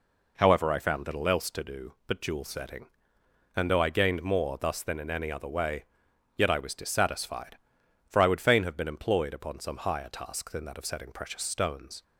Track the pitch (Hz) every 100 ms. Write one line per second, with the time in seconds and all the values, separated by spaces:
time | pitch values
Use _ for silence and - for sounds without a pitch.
0 | _ _ _ - 98 87 80 73 - 73
1 | 69 76 82 90 - - 69 67 64 _
2 | - - - 76 67 - 65 67 - _
3 | _ _ _ _ _ - 90 90 80 80
4 | 98 87 90 95 73 67 82 - - 78
5 | 76 82 80 73 73 80 78 73 _ _
6 | _ _ _ - 98 76 67 - - -
7 | 98 - - 64 - - _ _ _ _
8 | _ 104 92 90 - 117 87 78 78 73
9 | - 98 71 87 80 73 - 71 95 76
10 | 64 - - - - 80 76 - - -
11 | - - - - - - 90 69 - -
12 | _